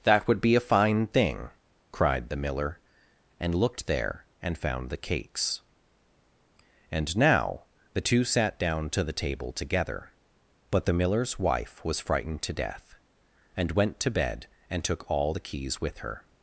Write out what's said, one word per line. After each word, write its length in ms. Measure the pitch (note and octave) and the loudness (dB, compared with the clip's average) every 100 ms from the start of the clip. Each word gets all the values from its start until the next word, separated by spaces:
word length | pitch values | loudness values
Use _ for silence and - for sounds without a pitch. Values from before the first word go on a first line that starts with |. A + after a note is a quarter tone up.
"That 240 | - G#2+ - | 6 4 4
would 140 | G#2 | 2
be 140 | A#2 | 4
a 160 | A#2 - | 4 4
fine 340 | G#2 G#2+ G#2+ | 4 4 2
thing!" 460 | A2 C3+ F#2 G#1+ A1+ _ _ _ _ | 2 2 2 -2 -10 _ _ _ _
cried 380 | - D#2 C2+ A#1+ | 2 2 2 -2
the 80 | C#2+ | -4
miller, 440 | C#2 C2+ D2 E2+ _ _ _ _ _ _ | -2 -2 -4 -6 _ _ _ _ _ _
and 140 | E2+ | 0
looked 320 | F2 A#2+ - | 2 2 0
there, 400 | - C#2 G#1 - _ _ | -2 -2 -2 -6 _ _
and 160 | F2+ E2 | -6 -4
found 320 | D2+ B1+ B1+ | -2 -4 -6
the 80 | C#2+ | -8
cakes. 640 | - D#2+ - - - - _ _ _ _ _ _ _ _ _ _ _ _ _ | -4 -4 -4 -6 -6 -6 _ _ _ _ _ _ _ _ _ _ _ _ _
And 260 | D#2+ D2+ | -4 0
now 520 | F2+ D3+ G2+ G1+ G1+ _ _ _ | 4 4 4 2 -6 _ _ _
the 80 | G2 | -4
two 220 | - A#2+ | 2 2
sat 340 | A#2+ B2 G#2+ - | 2 2 0 0
down 320 | F2 D#2+ D#2 | -2 0 -2
to 120 | - | -2
the 100 | D2+ | -2
table 380 | - D2 B1+ B1+ | -2 -4 -4 -6
together, 640 | - C#2 F#2 E2 G1+ - _ _ _ _ _ _ | -8 -2 -2 -2 -6 -10 _ _ _ _ _ _
but 140 | G2 | 0
the 80 | F2+ | 2
miller's 440 | F2 F2+ G#2+ B2 - | 2 4 2 0 0
wife 480 | F2+ B1 A1 - | 0 0 -2 -8
was 140 | E2 D#2+ | -4 -4
frightened 420 | - C#2+ A#1+ D#2 | 0 -2 -2 -6
to 100 | - | -6
death, 420 | D2 A1 - _ - _ _ _ _ _ | -4 -4 -6 _ -20 _ _ _ _ _
and 180 | - F2 | -4 0
went 260 | E2 G#2 - | 2 2 0
to 120 | B2+ | -2
bed 360 | G2+ B1+ A1 - _ _ | 0 0 -2 -12 _ _
and 120 | F2 | -4
took 260 | - E2 - | -2 -4 -2
all 260 | D2 D2 | 0 0
the 100 | E2 | -2
keys 380 | - C#2+ C2+ - | -6 -8 -6 -4
with 180 | D2+ - | -4 -6
her. 300 | A1+ G#1+ _ _ | -10 -10 _ _